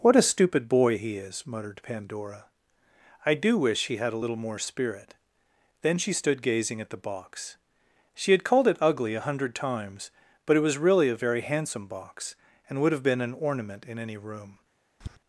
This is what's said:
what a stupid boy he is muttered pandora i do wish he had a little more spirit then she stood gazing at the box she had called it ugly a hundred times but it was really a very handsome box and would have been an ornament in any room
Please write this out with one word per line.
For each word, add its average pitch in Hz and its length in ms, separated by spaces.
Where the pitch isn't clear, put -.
what 240 140
a 254 80
stupid 151 440
boy 120 300
he 104 200
is 95 280
muttered 107 380
pandora 104 640
i 151 120
do 208 240
wish 120 260
he 120 120
had 113 160
a 113 80
little 117 180
more 110 200
spirit 104 580
then 165 160
she 180 160
stood 139 280
gazing 113 380
at 107 100
the 104 160
box - 520
she - 160
had 185 140
called 254 240
it 170 100
ugly 123 360
a 110 120
hundred 139 280
times 104 560
but 156 100
it 156 60
was 151 160
really 165 320
a 113 80
very 120 240
handsome 135 460
box 95 500
and 139 120
would 160 120
have 135 100
been 127 160
an 123 140
ornament 127 520
in 117 140
any 113 160
room 104 440